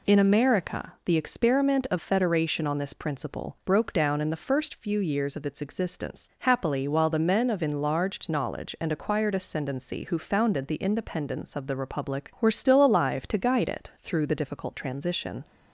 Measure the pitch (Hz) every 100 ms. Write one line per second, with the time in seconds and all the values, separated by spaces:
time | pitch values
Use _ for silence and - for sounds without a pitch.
0 | - 202 196 208 262 214 - - - -
1 | - 165 - - 233 262 277 269 - 180
2 | - 190 180 165 160 - 151 143 143 -
3 | 156 139 151 180 - - - 196 226 175
4 | 151 147 151 160 - 277 294 - 208 208
5 | 180 143 139 147 143 - 147 - 180 -
6 | - - - _ - 247 165 139 139 151
7 | 160 156 165 202 254 196 156 147 147 160
8 | 190 - - 156 123 67 - - 160 151
9 | - 208 214 190 - 160 143 131 - -
10 | - 165 - 202 226 175 135 156 190 214
11 | - 165 139 127 - 147 135 135 131 -
12 | 139 139 - - 220 220 262 262 285 196
13 | 135 135 - 202 240 254 175 - - _
14 | - 165 143 147 143 - - - 139 135
15 | 170 175 - 104 - _ _